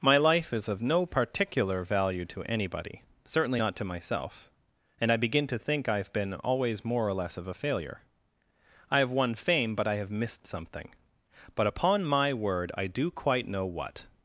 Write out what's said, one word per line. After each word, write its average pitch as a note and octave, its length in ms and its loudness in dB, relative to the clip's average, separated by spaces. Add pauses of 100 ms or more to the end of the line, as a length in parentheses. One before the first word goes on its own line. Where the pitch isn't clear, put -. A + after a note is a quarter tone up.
My C3+ 160 6
life D#3+ 340 4
is A2 160 -2
of G#2 140 -2
no D#3+ 240 2
particular A#2 760 0
value F#2+ 420 2
to F2+ 180 -10
anybody, F2+ 600 -4 (220)
certainly B2+ 340 0
not A2 220 0
to G#2+ 80 -4
myself; F2 680 -6 (500)
and A#2 100 2
I A#2 60 4
begin A#2+ 300 2
to B2 120 -4
think D3+ 300 -2
I've G2+ 240 -2
been G2 220 -2
always A#2+ 500 -2
more A#2 220 0
or G2 60 0
less F2+ 240 -4
of F2+ 100 -8
a F#2 60 -6
failure. F#2 480 -6 (920)
I C3+ 80 4
have B2+ 120 2
won B2+ 240 2
fame, A#2+ 400 0
but G#2 120 0
I G#2 80 2
have G2+ 160 -4
missed A2 360 -4
something E2 460 -10 (600)
but G#2+ 120 2
upon F#3+ 380 2
my C#3+ 300 2
word, F#2+ 420 0
I G2 120 -2
do C3 220 -2
quite B2+ 380 0
know F#2+ 180 -2
what!" E2 400 -8 (180)